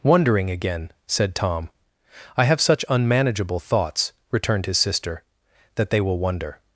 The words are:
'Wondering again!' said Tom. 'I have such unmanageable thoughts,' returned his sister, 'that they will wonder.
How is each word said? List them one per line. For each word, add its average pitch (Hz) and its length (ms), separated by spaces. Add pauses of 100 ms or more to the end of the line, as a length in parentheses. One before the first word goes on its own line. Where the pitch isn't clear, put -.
'Wondering 131 460
again!' 87 400 (160)
said 98 300
Tom. 82 340 (680)
'I 127 100
have 151 160
such - 280
unmanageable 120 680
thoughts,' - 540 (180)
returned 107 340
his 95 140
sister, 87 440 (520)
'that 107 160
they 107 100
will 95 160
wonder. 87 420 (160)